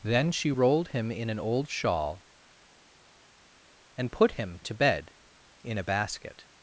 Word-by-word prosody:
Then 120 +9 +3
she 155 -2 +1
rolled 140 +5 +4
him 115 -4 -3
in 115 -1 -5
an 110 -1 -3
old 125 +7 -1
shawl, 75 - -1 1.7
and 125 -1 -4
put 225 +1 +5
him 90 -6 -7
to - - -8
bed - - +3 0.5
in 110 -4 -5
a 95 - -4
basket. 100 +2 -3
115 Hz, 145 wpm, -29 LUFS, 105-135 Hz, 1.7 s, put